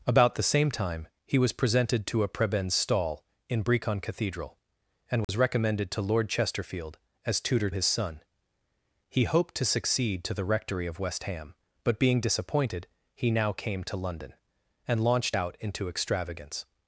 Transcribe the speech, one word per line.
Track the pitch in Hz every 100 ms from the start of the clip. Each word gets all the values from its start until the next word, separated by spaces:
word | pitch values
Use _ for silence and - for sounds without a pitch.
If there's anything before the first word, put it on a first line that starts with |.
| -
About | 123 120
the | -
same | - 147 151
time | - 95 82 80 _
he | _ 135
was | 123
presented | - 120 123 120 117 101
to | 117
a | 101
prebend's | - 110 101 92
stall | - - 107 82 76 _ _ _
in | 117
Brecon | 107 120 - 101
Cathedral, | - - 101 87 73 _ _ _ _ _ _
and | 120
was | 104 104
recommended | 123 120 110 107 98
to | -
Lord | 98 113 110
Chesterfield | - 107 - 92 90 80 - _ _
as | - 107
tutor | - 120 104
his | 95
son. | - - 95 78 _ _ _ _ _ _ _ _ _
He | 131
hoped | 107 165 170
to | -
succeed | 123 113 - - 120 95
to | -
the | 95
rectory | 92 107 - 92 87
of | 82
West | 92 -
Ham, | - 85 76 - _ _
but | - 110
being | 127 123
disappointed | 110 - 95 147 135 87 - _ _
he | _ 120
now | 113 107
came | 101 113 95
to | 90 95
London, | 92 82 69 - _ _ _ _ -
and | 113
launched | 113 123 -
out | 101 90 -
into | 107 - 90
extravagance. | - - 95 87 82 73 - - _